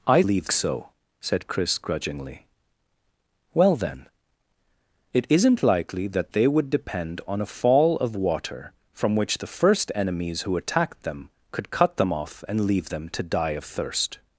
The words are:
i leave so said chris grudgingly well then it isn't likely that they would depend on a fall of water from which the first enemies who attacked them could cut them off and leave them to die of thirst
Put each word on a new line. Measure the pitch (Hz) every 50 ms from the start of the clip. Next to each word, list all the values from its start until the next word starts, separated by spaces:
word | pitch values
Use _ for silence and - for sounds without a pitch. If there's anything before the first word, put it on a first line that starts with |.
| _
i | - 127 170
leave | 185 98 101 92 85 -
so | - - - 82 67 60 - - _ _ _ _ _ _
said | - - 101 90 -
chris | - - - 90 82 - -
grudgingly | - - 82 78 - 76 73 71 67 65 64 - _ _ _ _ _ _ _ _ _ _ _ _ _ _ _ _ _ _ _ _ _ _
well | _ 160 180 202 175
then | 117 98 76 67 65 - _ _ _ _ _ _ _ _ _ _ _ _ _ _ _ _ _ _ _ _ _
it | - 127 117 _
isn't | 147 175 214 262 247 233
likely | - 120 95 87 82 - - 92 95 101
that | 95 - 101 _
they | - 104 113
would | 139 147 156 147 135
depend | 147 139 - - - 92 85 82 85 - -
on | - 98 101
a | 104
fall | - - - - 123 127 139 156 170 165 -
of | - 117 110
water | 101 95 90 80 76 - - - 65 - - _ _ _ _
from | _ - - 107 107
which | 107 104 - -
the | - 98
first | - - - - 190 208 - - - -
enemies | 104 98 95 90 85 87 85 85 -
who | - 101 92
attacked | 85 - - - 165 165 - - _
them | - 82 73 71 69 - _ _ _ _
could | - - 104 -
cut | - - 175 175 -
them | - 104 92
off | 82 76 76 - - - - -
and | 104 110
leave | 104 98 101 92 80 -
them | 90 78 80 82
to | - -
die | 92 82 - 90 80 78
of | 76 76
thirst | - - - - 80 71 - - - - - - _ _ _